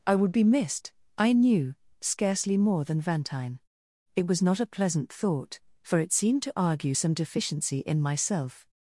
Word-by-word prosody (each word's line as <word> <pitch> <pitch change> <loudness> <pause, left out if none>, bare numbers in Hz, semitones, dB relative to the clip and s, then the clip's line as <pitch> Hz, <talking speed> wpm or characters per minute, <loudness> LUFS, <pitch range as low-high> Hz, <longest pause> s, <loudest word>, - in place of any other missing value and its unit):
I 195 - +5
would 195 -1 +3
be 225 +4 +3
missed, 220 - +2 0.2
I 220 +4 +4
knew, 215 - +4 0.3
scarcely 195 -1 0
more 200 -6 +2
than 155 +2 -2
Vantine. 140 -6 -4 0.6
It 185 -2 0
was 185 -2 +1
not 185 +1 +3
a 240 - +1
pleasant 180 - -2
thought, 165 -11 -3 0.2
for 175 - +1
it 160 +2 -3
seemed 235 +8 +3
to 275 - -5
argue 155 -7 0
some 160 +4 +2
deficiency 155 -4 -2
in 155 +2 -1
myself. 145 0 -2
175 Hz, 170 wpm, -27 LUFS, 150-205 Hz, 0.6 s, I